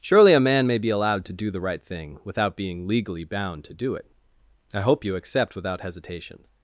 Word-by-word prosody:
"Surely 200 -2 +9
a 150 - +8
man 130 0 +4
may 120 -1 +2
be 115 +1 -2
allowed 105 -2 +1
to 90 - -11
do 105 +3 -5
the 95 -2 -7
right 95 0 -5
thing 75 -5 -11
without - - -2
being 90 -2 -7
legally 100 -6 -2
bound 90 -3 -6
to - - -18
do - - -4
it. - - -10 0.7
I - - -3
hope - - +2
you 95 -2 -3
accept 90 - -2
without 90 -1 -6
hesitation." 90 -2 -12
95 Hz, 215 wpm, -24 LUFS, 90-110 Hz, 0.7 s, Surely